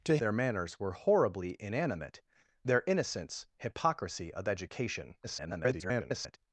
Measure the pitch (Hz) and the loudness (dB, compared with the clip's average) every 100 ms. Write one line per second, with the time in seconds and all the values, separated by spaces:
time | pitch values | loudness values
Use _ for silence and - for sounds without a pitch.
0 | - 151 110 107 127 104 87 - 98 90 | 4 4 4 2 2 0 -2 -4 -6 0
1 | - 202 117 92 90 - 101 117 165 87 | 4 6 6 2 -6 -6 -4 0 0 -2
2 | 71 - _ _ _ _ 127 123 - 190 | -6 -12 _ _ _ _ 4 4 4 2
3 | 135 101 80 - - _ 117 - 165 - | 2 -4 -8 -12 -14 _ -8 0 0 0
4 | 92 - 85 - 101 101 90 - 117 - | -6 -6 -8 -4 -2 -2 -4 -4 -4 -4
5 | 65 - - - 82 90 80 131 92 120 | -10 -12 -10 -8 -6 -2 0 0 0 -2
6 | - 135 - - _ | 0 -6 -6 -14 _